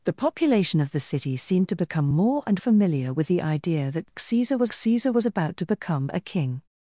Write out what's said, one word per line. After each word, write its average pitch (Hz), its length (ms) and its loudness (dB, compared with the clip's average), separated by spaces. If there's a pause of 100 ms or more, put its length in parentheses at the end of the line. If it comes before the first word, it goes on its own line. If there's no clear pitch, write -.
The 170 100 0
population 247 640 2
of 143 140 0
the 147 60 -2
city 135 380 -2
seemed 185 320 2
to 180 60 -2
become 156 360 -2
more 220 360 2
and 202 160 0
familiar 175 560 2
with 147 140 -2
the 180 160 0
idea 151 480 -2
that - 280 -8
Caesar 240 380 0
was 233 160 0
Caesar 233 400 0
was 233 160 2
about 175 300 -2
to 170 100 -4
become 143 480 -2
a 180 60 0
king. 135 420 -4 (240)